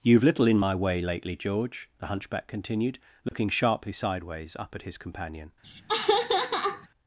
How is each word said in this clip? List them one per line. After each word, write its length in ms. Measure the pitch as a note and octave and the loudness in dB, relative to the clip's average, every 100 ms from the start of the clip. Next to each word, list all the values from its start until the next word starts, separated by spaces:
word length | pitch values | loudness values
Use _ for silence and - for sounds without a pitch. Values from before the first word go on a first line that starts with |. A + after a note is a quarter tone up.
"You've 200 | A#2+ A#2+ | 8 8
little 240 | C3+ - A#2 | 8 4 4
in 120 | G#2+ | 6
my 200 | G2 F#2 | 4 2
way 240 | F#2+ F2+ | 2 0
lately, 340 | F2 F2 F2+ | 0 -4 -6
George," 540 | F2 G2+ G2+ B2 - - _ | -6 -2 -2 -4 -8 -18 _
the 80 | F2+ | -8
hunchback 400 | G2+ - G#2 - | -6 -6 -8 -6
continued, 520 | G#2+ - A2 A#2+ C3 _ _ | -10 -4 -2 -2 -4 _ _
looking 240 | - - G#2 | -8 -2 -2
sharply 420 | - A#2+ A2 G#2+ | 2 0 0 -4
sideways 640 | F#2+ G#2 F#2 E2+ D#2+ E2 | -6 -4 -4 -6 -10 -10
up 180 | - G#2 G2+ | -12 -12 -10
at 60 | |
his 140 | F#2+ - | -12 -12
companion. 540 | F2+ E2 E2+ D#2+ D#2 _ - - - A4 - G#4+ A#4 F#4+ B4 G#4+ G4 - - _ | -12 -10 -10 -10 -16 _ -20 -20 -6 -2 2 2 2 -2 -2 -2 -4 -6 -18 _